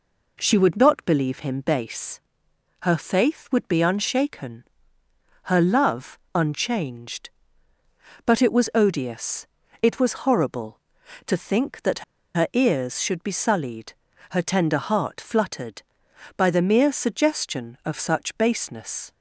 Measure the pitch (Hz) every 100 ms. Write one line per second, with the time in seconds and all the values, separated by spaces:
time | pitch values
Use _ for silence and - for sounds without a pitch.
0 | _ _ _ - - 208 180 208 269 -
1 | - 151 131 127 143 131 135 139 113 -
2 | - - _ _ _ _ _ _ 180 165
3 | - 185 254 - - 247 - 165 170 202
4 | - 254 285 - 127 117 _ _ _ _
5 | _ _ _ _ - 180 175 240 262 117
6 | - - _ - 156 143 - 233 139 120
7 | 120 - - _ _ _ _ _ _ _
8 | - - - 233 254 240 233 233 208 165
9 | 123 113 - - - _ _ _ 226 -
10 | 254 - - 226 143 123 110 - _ _
11 | - - - - - 202 269 - 196 -
12 | - _ _ 170 165 233 262 143 127 -
13 | - 180 208 180 - 196 131 113 - _
14 | _ _ - 180 170 190 165 147 - 214
15 | 147 - - 220 208 - 120 - _ _
16 | _ _ - - 185 175 180 220 285 -
17 | 233 - 302 - - 135 117 120 - -
18 | - 165 - - 226 226 - 113 - -
19 | - _